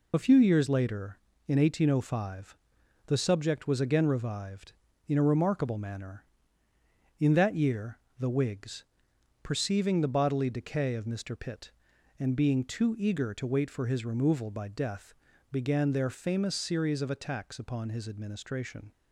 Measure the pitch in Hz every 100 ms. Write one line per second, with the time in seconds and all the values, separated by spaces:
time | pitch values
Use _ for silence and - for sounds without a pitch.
0 | _ 156 - 269 214 160 135 135 123 104
1 | 98 - _ _ - 143 156 - 151 135
2 | - 120 101 95 92 - _ _ _ _
3 | - 143 - 175 151 151 - 131 131 156
4 | 156 127 117 104 98 98 - _ _ _
5 | - 147 147 151 180 180 131 110 101 98
6 | 95 98 _ _ _ _ _ _ _ _
7 | _ _ 151 151 202 185 143 113 113 -
8 | _ - 123 127 127 98 - - _ _
9 | _ _ _ _ - 147 - 202 196 185
10 | 147 139 143 139 135 117 - 151 135 117
11 | 110 113 - 117 - 110 - _ _ _
12 | _ _ 135 127 147 131 127 - 233 220
13 | 202 165 117 104 127 135 143 - 120 131
14 | 117 117 139 151 110 104 101 104 131 101
15 | - _ _ _ _ 135 127 147 147 135
16 | 131 - 180 185 196 - - 165 156 143
17 | 135 139 - 127 - - 113 123 110 117
18 | 110 104 107 104 - 131 123 107 104 _
19 | _